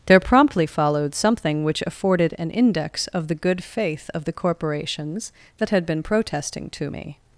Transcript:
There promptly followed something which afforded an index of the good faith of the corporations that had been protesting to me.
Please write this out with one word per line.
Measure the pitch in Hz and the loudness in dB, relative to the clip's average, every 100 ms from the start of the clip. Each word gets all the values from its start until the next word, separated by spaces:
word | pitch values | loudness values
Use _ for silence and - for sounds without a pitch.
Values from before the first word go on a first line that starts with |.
| - | 8
There | 185 | 6
promptly | 185 254 294 190 | 8 6 6 4
followed | 160 - 147 147 147 | 0 2 2 2 -2
something | - 214 233 160 151 | 0 0 2 0 0
which | 151 151 | 0 -2
afforded | - - 190 180 165 - | -6 -2 0 4 2 0
an | 165 | -4
index | - 247 165 156 - - | 4 4 4 -4 -6 -6
of | 180 156 | -4 -4
the | |
good | 160 180 180 | -2 0 -2
faith | - - 196 151 - | -4 -4 -4 -4 -8
of | 170 | -8
the | 156 | -6
corporations | - 180 165 156 147 156 - 151 185 - _ - _ | -2 -2 -2 -4 -4 -6 -8 -8 -8 -10 _ -20 _
that | 220 | 0
had | 196 | 0
been | 170 156 | 0 -4
protesting | - 214 220 147 - - - | 0 0 0 -6 -6 -10 -12
to | - 143 | -8 -8
me. | - - 147 _ | -8 -12 -16 _